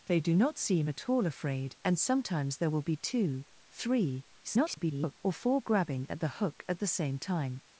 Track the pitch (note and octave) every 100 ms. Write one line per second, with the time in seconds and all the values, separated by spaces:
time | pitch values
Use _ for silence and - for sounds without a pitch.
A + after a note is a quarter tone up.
0 | - F3 D#3 E3+ C4+ - - F3 D3+ C#3+
1 | - B3+ F3+ - D3 C3+ C3+ - F#3 F3+
2 | - C4 - E3 C#3 - D#3+ D3+ D3 D#3
3 | - B3 F3+ C3 C#3+ - - - A3+ B3+
4 | D#3+ C3 - - - A3+ D#4+ - E3 C#3
5 | D3 - G3+ - B3 C4+ - G#3+ E3 C3
6 | C3 E3 D#3 - F#3+ - - F3+ G3+ -
7 | D3 C3+ - F3 C3+ B2+ _